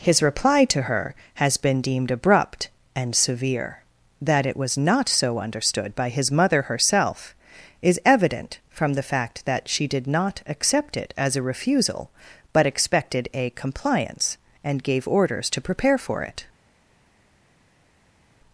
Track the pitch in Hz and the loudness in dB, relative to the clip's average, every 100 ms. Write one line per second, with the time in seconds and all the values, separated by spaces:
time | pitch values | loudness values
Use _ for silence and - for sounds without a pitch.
0 | - 160 151 - 269 285 262 147 120 110 | 4 4 2 2 2 4 4 2 -2 -4
1 | - - - - 143 - 143 131 127 127 | -4 -12 -20 -2 0 2 0 0 0 -2
2 | 127 123 185 202 - - - _ _ 131 | -2 0 4 4 4 -8 -14 _ _ -6
3 | 123 113 - 123 131 123 - - _ _ | -2 0 0 0 -2 -2 -6 -12 _ _
4 | _ _ 143 147 135 - 131 - 147 247 | _ _ 0 0 0 -2 -2 0 2 2
5 | 254 - 123 117 107 113 - - 101 123 | 2 0 0 -2 -6 -4 -2 -2 -6 -4
6 | 123 120 131 143 185 151 - 117 - 202 | -4 -2 0 2 4 2 0 -2 2 2
7 | 120 - - _ _ - - _ 175 175 | 2 -2 -16 _ _ -20 -20 _ 0 2
8 | - 269 170 123 - - _ - 165 139 | 4 4 4 0 -10 -18 _ -2 0 0
9 | - 135 117 - - 127 - - 143 139 | -2 -2 -2 -6 -4 -4 -2 -4 -2 -2
10 | 127 156 190 - - 151 - 285 285 - | 0 0 -2 -6 -10 -2 0 0 -2 -8
11 | - - 139 135 127 127 - 285 - - | -8 -4 -2 0 -2 -2 0 2 0 -4
12 | - _ - - _ 160 143 - - 170 | -10 _ -20 -20 _ 2 2 0 0 0
13 | - 127 120 135 123 - 135 - 277 220 | 0 -4 -4 -4 -6 -4 -8 -4 -2 0
14 | 110 - - - _ _ 147 139 135 131 | -2 -4 -6 -6 _ _ -4 -4 0 -2
15 | - 196 180 120 - - - 185 269 269 | 0 0 0 -2 -4 -6 -4 0 2 0
16 | - - - - - _ _ _ _ _ | -2 -6 -6 -12 -18 _ _ _ _ _
17 | _ _ _ _ _ _ _ _ _ _ | _ _ _ _ _ _ _ _ _ _
18 | _ _ _ _ _ | _ _ _ _ _